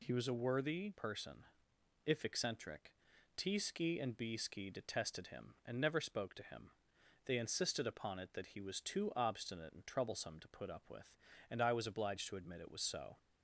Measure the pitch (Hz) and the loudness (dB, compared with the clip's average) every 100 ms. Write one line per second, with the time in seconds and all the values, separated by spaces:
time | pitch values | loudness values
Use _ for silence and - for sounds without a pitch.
0 | - 123 123 120 127 131 139 165 208 - | 2 2 2 2 4 4 4 0 -4 -4
1 | 107 104 - 64 - _ _ _ _ _ | -4 -2 -6 -10 -16 _ _ _ _ _
2 | 151 156 147 - 120 110 - 76 - _ | 2 2 2 2 0 -2 -8 -10 -12 _
3 | - - - - 190 202 - - 165 170 | -20 -20 -12 -2 2 4 2 2 2 4
4 | 131 113 117 110 - - 98 95 - 123 | 0 0 0 0 -2 -2 -4 -6 -2 0
5 | 107 - 87 60 78 - - 120 151 160 | 0 -2 -8 -12 -12 -14 -6 0 2 2
6 | - 113 95 - - 58 - _ _ _ | 0 -2 -2 -6 -10 -12 -14 _ _ _
7 | - - - 123 117 - 185 - 117 - | -20 -12 0 2 2 2 2 2 0 0
8 | 107 92 92 - 98 104 98 - - - | -4 -4 -4 -6 -6 -6 -4 -2 0 2
9 | 208 123 117 110 - 90 80 - - - | 2 4 4 2 -4 -6 -8 -10 -2 0
10 | 117 95 95 78 - - 98 82 - 53 | 2 0 -4 -8 -12 -8 -6 -6 -10 -12
11 | - - - - - 120 120 120 110 104 | -12 -20 -20 -20 -4 4 6 6 2 2
12 | 101 101 - 98 87 85 82 80 - 80 | 2 2 -2 -4 -6 -8 -8 -2 0 0
13 | 57 - _ _ | -8 -12 _ _